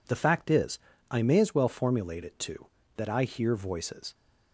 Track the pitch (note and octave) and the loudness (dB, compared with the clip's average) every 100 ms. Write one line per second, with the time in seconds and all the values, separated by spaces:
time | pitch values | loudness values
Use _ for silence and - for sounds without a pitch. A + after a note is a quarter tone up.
0 | - B2 D3+ E3 - D#3 B1+ - _ _ | -4 0 2 2 2 2 2 -8 _ _
1 | _ A#2 A2+ F3 G#3+ D3 B2 - B2+ B2 | _ 0 4 4 4 2 0 0 0 0
2 | F2 E2+ E2+ _ - - - _ _ - | -2 -8 -12 _ -10 -10 -16 _ _ -8
3 | G#2+ A#2 C3 - A2+ A2+ F#2+ E2+ - - | -4 -2 -2 0 0 0 -4 -6 -6 -12
4 | - _ _ _ _ | -16 _ _ _ _